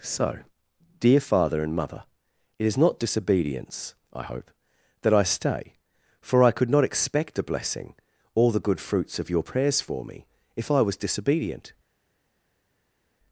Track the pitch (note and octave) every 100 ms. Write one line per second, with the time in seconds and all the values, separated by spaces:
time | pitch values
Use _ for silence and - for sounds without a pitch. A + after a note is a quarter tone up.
0 | - - A#2 - - _ _ _ _ _
1 | A#2+ C#3 - G2 D#2 D#2 D#2 E2 D2+ -
2 | - _ _ _ _ _ A2 B2+ D#3+ -
3 | A2+ A2 G2 F#2+ D2 B1+ - - - _
4 | _ - B1 A#1+ - _ _ _ _ _
5 | A2+ G#2 F#2+ - D3 D#2 - _ _ _
6 | _ _ - B2+ B2 - A#2 C#3+ C3 -
7 | - C#3+ B2+ - D#2+ D2 - - G1+ -
8 | _ _ _ - A#2+ G#2 G#2 F2+ - G2
9 | - - E2 E2+ - B2+ C#3+ - - C2+
10 | A1 G1+ _ _ _ - - C#3+ G#2 F#2+
11 | G2+ - G#2 D#3+ G2+ B1 - _ _ _
12 | _ _ _ _ _ _ _ _ _ _
13 | _ _ _